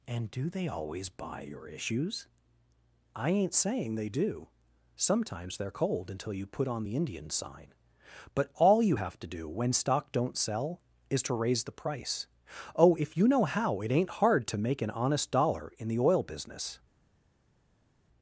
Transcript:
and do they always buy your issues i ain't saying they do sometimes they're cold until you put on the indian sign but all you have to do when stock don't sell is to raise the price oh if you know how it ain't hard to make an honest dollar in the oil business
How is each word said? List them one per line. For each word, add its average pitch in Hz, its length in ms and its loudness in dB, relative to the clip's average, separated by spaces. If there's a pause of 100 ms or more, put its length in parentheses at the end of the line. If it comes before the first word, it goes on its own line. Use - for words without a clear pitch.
and 117 240 -4
do 131 180 -4
they 180 180 -4
always 87 420 -6
buy 76 340 -10
your 78 240 -12
issues 117 600 -4 (880)
i 123 140 -2
ain't 190 240 2
saying 190 400 0
they 110 160 -2
do 117 380 -2 (480)
sometimes 92 640 -2
they're 98 120 -4
cold 110 400 -2
until 101 240 -6
you 98 140 -6
put 131 200 -4
on 113 180 -4
the 104 120 -4
indian 98 360 -4
sign - 440 -10 (580)
but - 220 -2
all 202 260 6
you 190 160 4
have 98 260 -4
to - 60 -10
do 85 220 -8
when 117 240 0
stock 139 400 0
don't 120 240 -2
sell 127 460 -4 (280)
is 139 120 0
to - 120 -2
raise 117 300 0
the 113 80 -10
price - 560 -8 (480)
oh 170 200 10
if - 200 -2
you 180 100 6
know 254 200 6
how 160 340 -2
it 110 100 -2
ain't 156 300 2
hard 196 280 4
to 107 100 -2
make 117 240 0
an 107 80 0
honest 131 400 0
dollar 127 480 2
in 110 100 -6
the 113 120 0
oil 151 220 6
business - 580 -10 (1400)